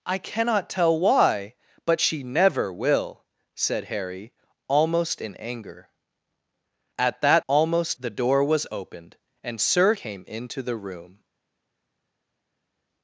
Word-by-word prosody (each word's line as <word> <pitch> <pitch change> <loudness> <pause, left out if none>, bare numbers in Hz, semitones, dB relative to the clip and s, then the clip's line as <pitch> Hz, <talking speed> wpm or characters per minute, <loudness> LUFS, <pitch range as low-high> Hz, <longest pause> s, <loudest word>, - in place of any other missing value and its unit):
"I 185 +1 -1
cannot 215 +1 -1
tell 165 -3 +2
why, 125 - +3 0.3
but 165 0 +2
she 150 -4 +1
never 150 - +2
will," 90 - -1 0.3
said - - -1
Harry, 95 +3 -7 0.4
almost 160 +4 +1
in 105 -3 -8
anger. 105 -6 -10 1.1
At - - 0
that - - +5
almost 160 +2 +1
the 120 -2 -5
door 130 +6 +2
was 155 +1 +1
opened, 85 -3 -11 0.3
and 115 -3 -6
Sir 190 +5 +5
Came 105 - -10
into 120 +4 -7
the 125 -2 -4
room. 95 -2 -11
130 Hz, 120 wpm, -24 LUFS, 105-165 Hz, 1.1 s, that